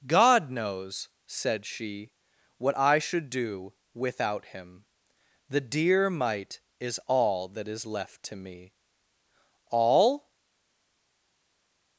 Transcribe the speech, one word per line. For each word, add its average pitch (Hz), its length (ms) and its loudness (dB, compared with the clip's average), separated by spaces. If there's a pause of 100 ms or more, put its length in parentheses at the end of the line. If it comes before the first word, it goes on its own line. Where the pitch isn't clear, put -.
"God 185 440 6
knows," 98 600 -6 (180)
said 110 380 -2
she, 104 480 -10 (440)
"what 135 180 0
I 139 220 4
should 156 320 -2
do 107 460 -6 (180)
without 120 520 -4
him. 92 420 -18 (600)
The 143 140 -2
dear 170 480 2
mite 117 520 -4 (180)
is 123 260 -6
all 104 440 0
that 104 180 -8
is 107 180 -8
left 107 380 -8
to - 120 -10
me." 92 380 -14 (920)
"All? 147 600 4 (1700)